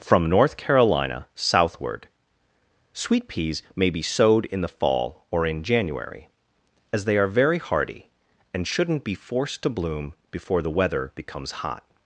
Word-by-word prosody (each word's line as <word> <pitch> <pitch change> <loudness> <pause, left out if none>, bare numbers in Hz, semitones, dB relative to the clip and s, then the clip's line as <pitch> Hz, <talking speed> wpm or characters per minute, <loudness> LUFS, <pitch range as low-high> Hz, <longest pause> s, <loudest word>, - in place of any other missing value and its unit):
From 85 - +4
North 95 - +5
Carolina 85 - +3
southward, - - +1 0.8
sweet 240 +1 0
peas 80 -3 -4
may 95 -1 +3
be 85 -1 -5
sowed 110 +7 +4
in 95 - -5
the 85 - -1
fall 65 -5 -2
or 85 -1 +1
in 80 -1 -3
January, 115 -5 -2 0.6
as 105 -3 -2
they 105 -1 +3
are 100 -1 +4
very 135 - +3
hardy - - -3 0.4
and 90 -2 -4
shouldn't 165 -5 0
be 105 - -3
forced 125 +9 -4
to 150 - 0
bloom 80 - -5 0.2
before 85 - -2
the 80 - -3
weather 65 -3 0
becomes 70 -2 -9
hot. - - -7
95 Hz, 155 wpm, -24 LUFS, 80-120 Hz, 0.8 s, North